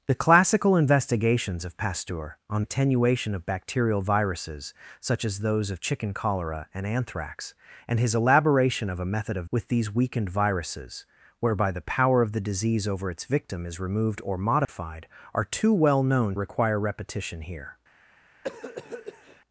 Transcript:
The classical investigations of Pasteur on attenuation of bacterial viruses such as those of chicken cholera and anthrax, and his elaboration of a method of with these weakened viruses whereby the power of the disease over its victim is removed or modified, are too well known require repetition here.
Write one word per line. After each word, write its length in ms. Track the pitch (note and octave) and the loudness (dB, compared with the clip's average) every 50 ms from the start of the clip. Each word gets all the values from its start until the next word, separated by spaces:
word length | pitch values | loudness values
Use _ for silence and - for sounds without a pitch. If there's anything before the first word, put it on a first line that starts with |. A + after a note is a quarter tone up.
| _ | _
The 80 | - C3 | -2 -2
classical 600 | - - E3 E3 F3 F#3+ - - G#3 - G3+ F#3+ | 0 6 6 8 8 8 6 2 4 4 4 6
investigations 880 | E3+ D3+ B2+ C#3+ C#3 - - B2 A2 A2 A2+ A#2+ A#2 - G2+ F2+ E2+ E2+ | 6 6 6 4 4 4 0 0 2 4 2 2 2 0 -4 -4 -4 -6
of 140 | F2 - | -8 -6
Pasteur 640 | - A2 G2+ F2 - - - F2+ E2 D#2 D2+ - _ _ - | -4 -4 -4 -4 -6 -6 -6 -6 -6 -6 -10 -12 _ _ -4
on 140 | G#2 G#2+ | -2 -2
attenuation 760 | G#2 - - C3+ C3+ C#3 C3 B2 A#2+ B2 B2+ A#2+ - A2 G2+ | -2 -2 0 0 2 2 4 4 4 2 2 0 -2 -4 -4
of 100 | F#2 E2+ | -4 -4
bacterial 560 | - F#2+ F#2 _ - - C3 A#2+ A2+ G#2+ G2+ | -4 -6 -4 _ -4 -2 0 2 2 2 0
viruses 720 | F#2+ G2+ G2+ G#2 G#2+ G2 F2 - - D#2+ D2+ D2 C#2 - - - - - - _ | 2 2 2 2 2 0 -2 -4 -8 -10 -10 -10 -12 -14 -16 -18 -20 -20 -20 _
such 260 | - - B2 - - | -2 -2 -2 -2 -2
as 140 | A2 G2 G2 | -4 -4 -2
those 320 | G#2 A2 G#2+ G#2+ G#2 G2 | -2 0 0 0 0 -2
of 80 | F#2+ - | -4 -6
chicken 340 | - - D3 - - G#2 | -4 -6 -4 -4 -4 -6
cholera 560 | F#2+ - - G#2+ G2 F#2 E2+ D#2+ D#2+ D#2+ D2 _ - | -4 -2 -2 -2 -2 0 -2 -4 -6 -6 -10 _ -10
and 100 | F#2+ F#2+ | -8 -6
anthrax, 720 | G2+ A2+ B2+ A#2+ - - F2 D2+ D2+ - - - - - _ - - - - - | -2 -2 -2 -4 -4 -6 -8 -8 -8 -10 -14 -14 -16 -16 _ -20 -20 -20 -20 -6
and 140 | - A#2 A2+ | -2 0 0
his 120 | A#2+ A#2 | 2 2
elaboration 760 | G#2+ A#2 A2+ B2 C3+ D#3 D3+ D#3 C#3+ C3+ B2+ C3 - - A#2 G2 | 2 2 4 6 6 6 6 6 4 4 4 2 0 -2 -4 -4
of 80 | F2+ F2 | -4 -2
a 80 | F2+ | -2
method 300 | F2+ G2+ A2 G#2 - G2+ | -2 -2 -2 -2 -4 -4
of 100 | F#2 E2+ F2 | -6 -4 -2
with 160 | - A#2 - | -2 -2 -2
these 260 | _ B2 A#2+ A2 G#2 | _ 0 0 0 0
weakened 380 | G2+ A#2 B2+ B2 - A#2+ G#2+ F#2 | 0 0 0 0 0 -2 -4 -2
viruses 760 | F2+ G2+ G#2 G#2 G2 F2 E2 - - - C2+ B1 - - - _ _ _ - - _ _ | 0 0 2 2 0 -2 -4 -6 -10 -12 -12 -14 -16 -18 -20 _ _ _ -20 -20 _ _
whereby 320 | - A#2 A2 F#2 G#2 F#2+ | 0 0 2 2 0 0
the 80 | F2 F2+ | 0 -4
power 420 | - - - - C3 C3 C3 B2 | -6 -4 0 2 4 4 4 4
of 80 | A#2+ G#2+ | 2 2
the 100 | G#2 A2 | 0 -4
disease 460 | G2 G#2+ G2+ F#2 G#2+ A2+ A2+ A2 F#2+ | -4 -2 -4 -2 0 0 0 0 0
over 240 | G#2 G2 F2+ F#2+ F#2 | -2 -4 -4 -4 -6
its 140 | E2+ - - | -6 -8 -6
victim 420 | - B2+ D3 _ - G2 F2 F2 | -2 -2 -2 _ -4 -8 -8 -6
is 140 | F2 E2 E2+ | -8 -8 -6
removed 400 | F#2+ F#2 G2 G#2+ A2 A2 G2+ - | -4 -2 -2 0 0 0 -2 -4
or 140 | - G2 F#2+ | -6 -6 -4
modified, 720 | F2+ F#2+ A2 B2 D3+ C#3+ - - - E2+ E2 D#2+ D#2+ - _ - - - - - | -2 -2 0 0 0 0 -2 -4 -10 -10 -10 -10 -14 -16 _ -20 -20 -20 -6 -4
are 100 | A2+ G#2 | -4 -4
too 280 | _ - - - A3 | _ -4 0 2 2
well 320 | A3 F3+ D#3 D3 C#3+ C3+ C3 | 4 4 4 4 4 4 4
known 320 | C3 C3+ B2+ A#2 G#2 F#2+ | 4 2 2 2 0 0
require 460 | G2+ G2+ - - - A#2 A2 G#2+ G#2 | -2 -4 -4 0 0 0 2 2 0
repetition 640 | G#2 G#2 G2+ - G#2 - - G#2+ - - F2 E2 | -2 -2 -4 -6 -10 -8 -8 -8 -8 -8 -10 -10
here. 360 | D#2 E2 F2 D2+ C#2 - - _ _ _ _ _ _ _ _ _ _ _ _ _ _ C#5 B4 A#4 - - - - - - - A#4+ - G#4+ - - - - - - _ _ | -10 -10 -10 -12 -12 -16 -18 _ _ _ _ _ _ _ _ _ _ _ _ _ _ -12 -10 -10 -16 -14 -14 -16 -12 -12 -14 -12 -12 -16 -18 -18 -20 -20 -20 -20 _ _